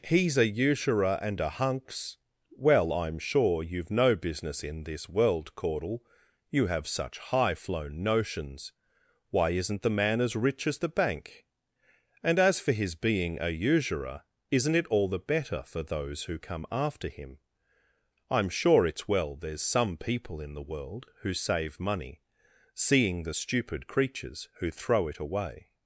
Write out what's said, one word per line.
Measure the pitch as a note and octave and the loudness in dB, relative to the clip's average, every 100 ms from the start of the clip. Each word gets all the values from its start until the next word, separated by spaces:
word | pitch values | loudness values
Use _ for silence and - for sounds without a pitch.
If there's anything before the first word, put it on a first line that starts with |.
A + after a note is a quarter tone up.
"HE'S | - E3+ F3+ | 4 2 4
A | C3+ A2+ | 4 4
USURER | G#2 C#3 C#3+ - A2 F#2+ G2 | 4 2 2 2 4 4 2
AND | G#2+ F#2+ | -2 -2
A | D2+ | -2
HUNKS? | - C3 C3 - - - - _ _ _ | 0 -2 -2 -6 -8 -8 -12 _ _ _
"Well, | - C#3 C3+ E2 | 0 6 6 4
I'm | D#2+ D#2+ D#2+ | 0 -2 -4
sure, | - C#3+ A2 E2 | 0 2 4 2
you've | E2 F2 E2+ | -2 -6 -2
no | G#2+ B2+ | 2 4
business | G2 F2 D#2 D#2+ - | 2 -2 -4 -6 -6
in | D2 D#2+ | -6 -8
this | D#2 D2+ - | -8 -10 -4
world, | F#2 A#2 E2+ D2 | 2 2 2 -4
Caudle; | - E2+ D#2 E2 A#2 _ _ _ _ _ | -6 -4 -2 -4 -8 _ _ _ _ _
you | D3 | 0
have | G2 E2 D#2 | 0 0 -2
such | - C2 - | -6 -6 -10
high | - B2+ A#2 | -2 2 2
flown | E2 - E2+ D2 D2+ | 0 -4 -4 -4 -4
notions. | G#2 A2+ G#2+ - D2 C2+ - _ _ _ _ _ _ | 0 2 0 -6 -8 -10 -14 _ _ _ _ _ _
Why, | G2 E2 | 2 4
isn't | F2+ F2+ G2+ | 2 0 0
the | A#2 | 0
man | G#2 G#2 A2+ | 2 2 2
as | B2 | 0
rich | A2 B2+ C3+ | 2 0 0
as | D#3 C#3+ | -4 -2
the | E3 | -2
bank? | F3+ D#3 D2+ - - _ _ _ _ _ _ _ _ | 0 0 -2 -10 -20 _ _ _ _ _ _ _ _
And | E3+ E3+ | 0 4
as | F#3 F#3 | 4 4
for | - | 0
his | A2 G2 | 0 0
being | E2+ A2+ G#2 E2+ E2 | 0 0 2 0 -2
a | E2+ | -2
usurer, | D#2+ G#2+ E3 - D2+ C2 C#2 _ _ _ | 0 2 2 2 -4 -4 -10 _ _ _
isn't | C3 C#3 E3 | 0 2 0
it | E3+ | 2
all | G#2+ G2 | 2 2
the | F#2 | -2
better | - D#3 C#3+ D2 | -2 -2 -2 -8
for | - E2+ | -6 -8
those | D2+ D2+ C#2+ D2 | -4 -4 -4 -8
who | - D#2+ | -6 -8
come | - E2 - | -6 -8 -6
after | B2 D3 - D#2 | -4 -4 -4 -10
him? | - C2+ C2+ _ _ _ _ _ _ _ _ _ | -10 -14 -16 _ _ _ _ _ _ _ _ _
I'm | B2+ F#2+ | 0 0
sure | - E3+ D3+ E2 | 0 6 6 6
it's | - - | 0 0
well | G2 D2+ | 0 0
there's | C#2+ D#2+ D#2 | -6 -8 -4
some | - B2 A2+ D#2 | 0 0 0 -2
people | - A#2+ - D#2+ | -4 -4 -6 -10
in | D2 | -8
the | D2 D2 | -10 -8
world | D#2 C#2 G#2+ - _ | -8 -8 -12 -14 _
who | G2 | -4
save | F#2 - F2 D#2+ - | -2 -2 -2 -2 -4
money, | F#2 G2+ C2 - _ _ _ _ _ | -4 -4 -6 -14 _ _ _ _ _
seeing | - - C#3 G#2+ F2 | -2 4 4 4 0
the | E2 | -4
stupid | - - B2 - D2 - | -6 -2 -4 -2 -8 -2
creatures | - C3+ - A#1 - - - | 0 0 -4 -12 -12 -16 -6
who | F2 | -6
throw | - - A2+ D#2+ | -6 0 2 2
it | D2 | -6
away. | D2 G2 F2+ A1+ - _ | -6 -4 -6 -10 -20 _